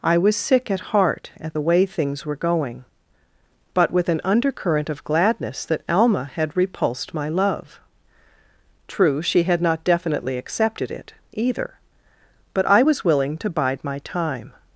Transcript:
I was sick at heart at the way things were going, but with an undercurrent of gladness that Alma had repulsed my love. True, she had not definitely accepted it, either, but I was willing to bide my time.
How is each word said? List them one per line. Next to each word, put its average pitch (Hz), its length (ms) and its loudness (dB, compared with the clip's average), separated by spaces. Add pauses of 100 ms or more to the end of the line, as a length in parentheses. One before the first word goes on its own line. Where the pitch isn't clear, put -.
I 170 140 2
was 202 180 2
sick - 360 0
at 185 80 0
heart - 600 0
at 160 160 -8
the 156 80 -2
way 170 240 4
things 143 400 -4
were 147 100 -4
going, 143 500 -2 (880)
but 175 180 2
with 175 160 0
an 165 160 0
undercurrent 190 680 0
of 147 140 -8
gladness 165 640 0
that - 240 -2
Alma 175 460 2
had 156 200 -2
repulsed 180 580 -2
my 151 140 -4
love. 170 540 -2 (1040)
True, 156 340 2
she 170 220 0
had 170 180 0
not 165 220 0
definitely 151 540 0
accepted 220 520 -2
it, - 240 -10 (200)
either, - 460 -4 (760)
but 190 120 0
I 208 160 6
was 285 260 2
willing 147 340 2
to 214 100 -4
bide 135 340 -2
my 143 160 -4
time. 147 540 -6 (220)